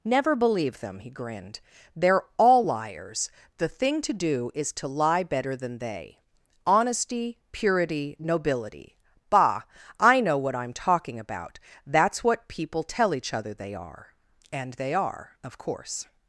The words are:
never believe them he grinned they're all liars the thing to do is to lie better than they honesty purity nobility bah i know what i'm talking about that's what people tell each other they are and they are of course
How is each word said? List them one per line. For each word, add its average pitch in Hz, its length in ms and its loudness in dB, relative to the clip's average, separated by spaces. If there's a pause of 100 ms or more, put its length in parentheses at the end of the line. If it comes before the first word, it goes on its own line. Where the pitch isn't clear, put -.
never 269 320 2
believe 214 440 0
them 95 200 -10
he 120 140 -14
grinned 113 500 -12 (340)
they're 180 300 4 (120)
all 240 280 8
liars 107 680 -6 (260)
the 165 120 -2
thing 294 340 -2
to 294 100 -4
do 151 400 0
is 143 200 -6
to - 140 -8
lie 156 360 2
better 135 340 -2
than 120 220 -8
they 95 400 -10 (460)
honesty 233 720 0 (120)
purity 170 680 0
nobility 147 800 -4 (320)
bah 135 320 6 (380)
i 247 220 6
know 165 160 2
what 135 180 -2
i'm 123 180 -4
talking 160 460 0
about 98 400 -10 (260)
that's 156 380 2
what 233 240 0
people 160 360 -6
tell 202 320 0
each - 180 -6
other 110 200 -6
they 101 200 -10
are 85 400 -14 (380)
and 131 240 -8
they 135 180 -4
are - 500 -4
of 123 140 -14
course - 500 -8 (220)